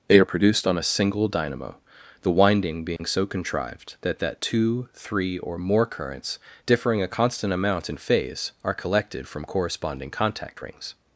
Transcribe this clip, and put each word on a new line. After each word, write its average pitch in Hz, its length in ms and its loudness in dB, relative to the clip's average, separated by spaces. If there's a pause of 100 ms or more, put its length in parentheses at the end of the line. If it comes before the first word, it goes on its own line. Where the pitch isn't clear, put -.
They 101 120 10
are 95 60 8
produced 104 420 2
on 90 100 0
a 85 60 -4
single 104 440 0
dynamo, 69 480 -6 (480)
the 92 80 2
winding 90 520 4
being 82 220 -6
so 95 200 0
contrived 78 760 -6
that - 180 -2
that 73 220 -4
two, 117 520 0
three 92 460 -2
or - 180 -6
more 101 280 4
currents 67 520 -8 (300)
differing 117 360 4
a 90 60 -2
constant 117 440 0
amount 92 360 0
in 78 80 -6
phase - 560 -2 (120)
are 95 100 0
collected 90 520 -2
from 78 180 -10
corresponding 76 640 -4
contact - 520 -4
rings. - 360 -14 (200)